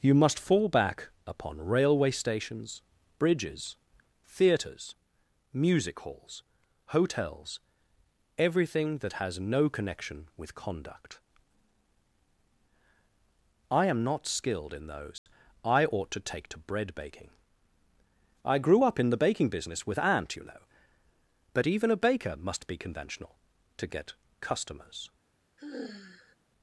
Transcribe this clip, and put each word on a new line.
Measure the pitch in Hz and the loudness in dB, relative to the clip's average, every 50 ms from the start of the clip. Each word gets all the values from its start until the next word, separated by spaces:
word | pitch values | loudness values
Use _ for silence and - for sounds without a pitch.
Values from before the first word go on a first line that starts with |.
| - | 8
You | 139 139 | 8 8
must | 143 156 143 - - | 8 8 6 4 0
fall | - - 190 202 214 | 2 2 4 4 4
back | 196 - 123 104 92 - - - - _ _ _ | 4 4 4 4 4 0 -6 -14 -18 _ _ _
upon | - 85 - - - 73 76 | -14 -12 -10 -10 -10 -10 -8
railway | 80 90 113 127 139 143 147 143 143 135 | -4 0 2 2 4 4 4 4 4 0
stations, | 127 - - 123 110 107 - - 113 110 110 110 - - _ _ _ _ _ _ _ _ | 0 -2 -4 -4 -4 -4 -6 -8 -10 -12 -12 -12 -14 -16 _ _ _ _ _ _ _ _
bridges, | 151 165 170 135 104 78 71 - - - - _ _ _ _ _ _ _ _ _ _ | 2 2 2 2 0 -8 -8 -10 -14 -14 -14 _ _ _ _ _ _ _ _ _ _
theatres, | - - - 190 185 170 - - - - - - - - _ _ _ _ _ _ _ _ _ _ _ - | -20 0 4 4 4 6 4 0 -8 -12 -14 -16 -18 -18 _ _ _ _ _ _ _ _ _ _ _ -2
music | 131 151 175 180 156 107 90 - - | 2 4 4 4 4 2 -2 -8 -10
halls, | - 71 69 - - - - - _ _ _ _ _ _ _ _ _ | -12 -12 -14 -14 -16 -18 -18 -18 _ _ _ _ _ _ _ _ _
hotels, | - - 156 185 - - - 98 76 - 73 76 - - - _ _ _ _ _ _ _ _ _ _ _ _ _ _ _ | -2 2 2 2 2 0 -4 -6 -6 -8 -14 -14 -16 -16 -16 _ _ _ _ _ _ _ _ _ _ _ _ _ _ _
everything | - 160 175 165 180 170 - - 160 156 156 156 | 0 0 2 4 2 0 2 0 -2 -2 -2 -4
that | 139 - 98 - | -4 -6 -6 -4
has | - 98 92 87 92 | -4 -6 -6 -4 -4
no | 95 104 123 139 151 147 | -4 0 2 4 2 2
connection | - - 104 95 82 - - - 73 73 78 - _ | 2 -2 -4 -4 -6 -8 -10 -12 -12 -14 -16 -18 _
with | - 80 - - | -16 -14 -14 -14
conduct." | - - 104 90 80 - - - - - - - - _ _ _ _ _ _ _ _ _ _ _ _ _ _ _ _ _ _ _ _ _ _ _ _ _ _ _ _ _ _ _ _ _ _ _ _ _ _ _ _ _ _ _ _ _ _ _ _ _ _ | -10 -8 -8 -8 -8 -10 -14 -16 -18 -20 -20 -20 -20 _ _ _ _ _ _ _ _ _ _ _ _ _ _ _ _ _ _ _ _ _ _ _ _ _ _ _ _ _ _ _ _ _ _ _ _ _ _ _ _ _ _ _ _ _ _ _ _ _ _
"I | 127 151 185 | 2 2 2
am | 190 139 113 117 | 2 2 0 0
not | 127 151 151 - | -2 -2 -4 -4
skilled | - - - - 131 110 85 76 76 - | -6 -6 -4 -2 -4 -4 -4 -6 -10 -12
in | 73 76 | -12 -12
those... | 78 76 73 73 73 - - _ _ _ _ _ _ _ _ - | -12 -12 -12 -14 -14 -16 -18 _ _ _ _ _ _ _ _ 0
I | 113 120 139 160 | 2 4 4 4
ought | - - 101 90 - | 2 0 -2 -4 -4
to | - 104 | -8 -8
take | - - - 87 - | -8 -8 -10 -10 -12
to | _ - | _ -18
bread | 82 80 - 98 107 104 92 82 | -18 -10 -6 -4 -4 -4 -6 -8
baking. | 76 73 73 - - - - _ _ _ _ _ _ _ _ _ _ _ _ _ _ _ _ _ _ _ _ _ _ _ | -12 -12 -12 -14 -18 -20 -20 _ _ _ _ _ _ _ _ _ _ _ _ _ _ _ _ _ _ _ _ _ _ _
I | 123 135 | 0 2
grew | 143 135 147 185 233 | 2 6 6 6 8
up | 269 240 - - | 6 4 4 2
in | 120 120 | 2 2
the | 120 110 | 4 4
baking | 156 185 220 - 156 113 | 4 2 4 4 2 2
business | 98 82 - 85 82 - - | 2 -2 -6 -6 -10 -8 -6
with | 104 98 143 | -4 -2 0
aunt, | - 190 190 117 87 - - | 2 2 2 2 0 -4 -10
you | - - | -12 -12
know. | 57 - - - _ _ _ _ _ _ _ _ _ _ _ _ _ _ _ _ _ _ | -16 -18 -20 -20 _ _ _ _ _ _ _ _ _ _ _ _ _ _ _ _ _ _
But | 127 123 | 2 2
even | 156 190 214 226 226 | 2 2 2 2 2
a | 226 | 2
baker | 185 - 240 269 240 - 95 80 | 4 4 2 2 2 -2 -4 -6
must | 73 87 95 95 - - - | -4 -6 -6 -6 -6 -6 -8
be | 92 80 | -8 -6
conventional, | - 85 78 71 71 71 - - - - _ _ _ _ _ _ _ _ _ - | -6 -8 -8 -8 -10 -10 -12 -12 -12 -18 _ _ _ _ _ _ _ _ _ -8
to | - 85 | -8 -6
get | - 76 - - - _ _ _ _ _ | -6 -8 -8 -10 -18 _ _ _ _ _
customers." | - - 131 - - - 78 71 - - - - - - _ _ _ _ _ _ _ _ _ _ 294 294 277 247 - - 208 202 196 190 180 - _ _ _ _ _ _ _ _ | -4 -4 -4 -4 -4 -10 -10 -14 -16 -18 -16 -16 -16 -18 _ _ _ _ _ _ _ _ _ _ -14 -12 -10 -10 -10 -10 -12 -14 -18 -20 -20 -20 _ _ _ _ _ _ _ _